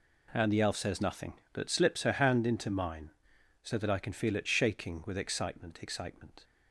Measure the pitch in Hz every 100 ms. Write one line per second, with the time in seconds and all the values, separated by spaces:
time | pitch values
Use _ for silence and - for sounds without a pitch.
0 | _ _ - 120 110 107 107 - 107 92
1 | 98 - 90 - _ - - - 175 -
2 | 123 101 139 123 117 113 - 98 87 80
3 | 76 _ _ _ _ _ - 117 104 95
4 | - - 113 101 - - 120 - 98 82
5 | 82 95 - - 90 - 87 - - -
6 | 90 - - - _ _ _